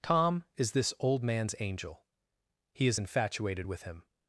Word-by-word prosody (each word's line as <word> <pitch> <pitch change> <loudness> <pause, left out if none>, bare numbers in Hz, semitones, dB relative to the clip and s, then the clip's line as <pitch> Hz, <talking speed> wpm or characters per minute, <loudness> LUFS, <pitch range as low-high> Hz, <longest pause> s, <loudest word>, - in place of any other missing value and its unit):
Tom 170 +1 +4
is 125 -6 +1
this 135 - +2
old 130 -1 +2
man's 110 -3 0
angel; 95 -4 -6 0.7
he 130 - +2
is 115 -4 +4
infatuated 100 -1 -1
with 95 -2 -7
him. 85 -1 -12
110 Hz, 155 wpm, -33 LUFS, 95-130 Hz, 0.7 s, Tom